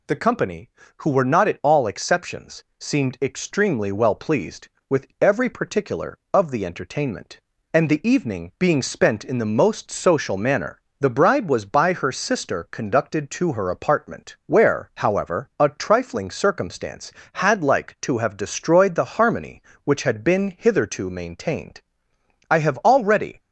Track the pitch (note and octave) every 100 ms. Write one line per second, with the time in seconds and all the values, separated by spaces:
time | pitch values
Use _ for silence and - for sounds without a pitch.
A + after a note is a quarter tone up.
0 | - D3+ A3 A#3+ G#2+ E2 - _ - _
1 | E3 C3+ B2+ E3 G3+ B2 C#3+ D#3 A2+ -
2 | - F3 - - - - _ _ - D3
3 | C3+ - C3 - - - G#3 B2 G2+ G2
4 | A2+ F#2+ - C#3+ D#2+ - - _ _ C3+
5 | - _ E3+ G#3 B3+ - F3+ G#3+ - F2
6 | D#2 - _ F3+ E3 B2 F2+ E2+ F#2 -
7 | C#3+ E2 - - _ _ _ D#3+ D#3 D3+
8 | A3+ C4 B2+ F2+ E2+ _ F3+ D3 - -
9 | F3 G#2+ - B2+ G#2+ A2 F#3+ G#3+ - -
10 | F#3+ D3+ - F#2+ A#2 C3 C2+ - _ _
11 | C3+ A#2 F3+ C#4 F#3+ A#2+ G2+ C#3+ E3+ F3
12 | C#3 - - B3+ - F#2 - - G#2+ B2
13 | - D#3+ C#3+ - F3+ A2+ F#2 F2 - D3
14 | - - - - - F3+ F#3 E2 - -
15 | A#2+ G2 D2+ F2 C#3 - C#3+ - - A3
16 | C4 A#3 F#2+ - G3+ - F#2 - E2+ -
17 | - - - - F#3+ G#3+ C#3+ G2 - -
18 | - A#2+ A2+ G2 G2+ - - F3 G3 E3
19 | C3 - A3+ A2 C#2 B1 _ _ - C#3
20 | C#3 A2 A2 F#3 G3 - A3+ F#3 G#2+ -
21 | F#2+ F2+ E2+ E2+ - A#2 G1+ - _ _
22 | _ _ _ _ _ E3 D3+ B2+ G#3 C4
23 | G3+ G#3 D2+ - _